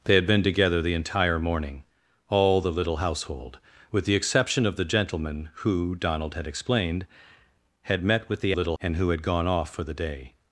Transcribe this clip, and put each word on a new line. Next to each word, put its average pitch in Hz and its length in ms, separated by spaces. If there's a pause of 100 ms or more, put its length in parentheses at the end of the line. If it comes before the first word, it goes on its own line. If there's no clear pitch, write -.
They 101 100
had 92 100
been 101 180
together 90 380
the 85 120
entire 85 460
morning 78 440 (460)
all 98 320
the 90 100
little 82 260
household, 78 600 (320)
with 101 140
the 101 100
exception 127 500
of 98 120
the 92 80
gentleman 80 720
who, 90 400
Donald 80 380
had 78 140
explained, 90 580 (800)
had 92 200
met 110 260
with 107 120
the 95 140
little, 85 280
and 82 160
who 90 140
had 80 120
gone 85 240
off 87 240
for - 140
the 78 100
day. 71 400 (180)